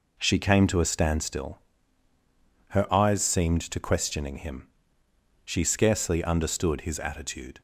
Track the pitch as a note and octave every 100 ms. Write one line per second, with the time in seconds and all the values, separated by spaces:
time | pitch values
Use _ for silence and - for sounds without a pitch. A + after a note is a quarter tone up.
0 | _ _ - F#2 - G2 G2 F#2 E2 -
1 | D#2+ D#2 - D2 C2+ - _ _ _ _
2 | _ _ _ _ _ _ _ G2+ G2+ F#2+
3 | G#2 G2+ - F#2 E2 E2+ - - - F2+
4 | - D#2 C#2+ C#2 D#2+ C2 - _ _ _
5 | _ _ _ _ - F#2+ E2 - A2 G#2
6 | - E2 E2+ E2+ D#2 - F2+ D2 - D2
7 | D2 D2 D2 D2 C2 -